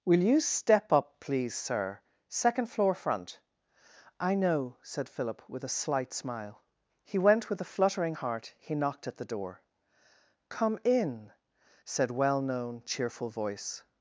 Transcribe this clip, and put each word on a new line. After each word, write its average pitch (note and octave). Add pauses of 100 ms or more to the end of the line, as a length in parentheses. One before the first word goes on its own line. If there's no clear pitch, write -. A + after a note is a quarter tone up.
"Will F3
you B3
step -
up, -
please, B2+
sir. G2+ (280)
Second A#3+
floor G3
front." - (800)
"I F3+
know," D#3+
said -
Philip, -
with B2+
a C3
slight C3+
smile. A2+ (400)
He -
went G#3
with G3
a F3+
fluttering F#3
heart. A#2
He -
knocked C#3+
at B2+
the B2
door. G2 (840)
"Come A3
in," D#3+ (500)
said B2+
well C#3
known, A#2+
cheerful A#2+
voice. G#2+ (160)